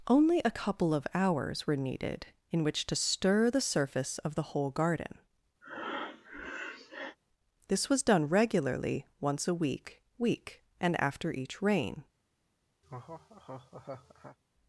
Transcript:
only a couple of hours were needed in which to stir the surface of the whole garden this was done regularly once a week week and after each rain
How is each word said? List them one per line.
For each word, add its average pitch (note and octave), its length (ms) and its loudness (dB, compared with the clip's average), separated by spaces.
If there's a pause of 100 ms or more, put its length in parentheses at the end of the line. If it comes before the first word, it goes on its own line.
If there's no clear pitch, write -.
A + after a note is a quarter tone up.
only D#4 360 6
a A3+ 80 4
couple F3 440 0
of C#3+ 200 0
hours F3 540 0
were D3+ 100 2
needed - 500 -4 (240)
in E3 120 2
which D3+ 240 0
to D#3+ 100 -2
stir G#3+ 540 2
the C4+ 100 2
surface C#3 580 -2
of D3+ 180 -4
the - 180 -6
whole C#3 160 0
garden D#3+ 480 -2 (2500)
this - 200 0
was F3+ 140 2
done F3+ 220 6
regularly C#3+ 800 2 (160)
once C#3+ 260 -2
a F3+ 80 0
week C#3+ 480 -4 (140)
week - 460 -2 (180)
and F3 200 2
after C#3+ 300 -2
each - 320 -8
rain D#3+ 400 0 (2750)